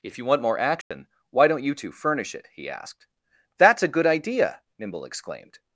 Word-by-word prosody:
"If - - -14
you 125 - -12
want 145 +3 +2
more 115 0 -1
action 70 -1 -4 0.2
why 145 - +5
don't 155 -4 -3
you 140 +1 -3
two - - -12
furnish 150 - -4
it?" 460 0 -17
he - - -14
asked. 425 - -14 0.5
"That's 235 -3 +7
a 185 - 0
good 165 0 +2
idea!" 160 +10 -1 0.2
Nimble 470 +1 -11
exclaimed. 435 - -13
160 Hz, 200 wpm, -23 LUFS, 140-240 Hz, 0.5 s, That's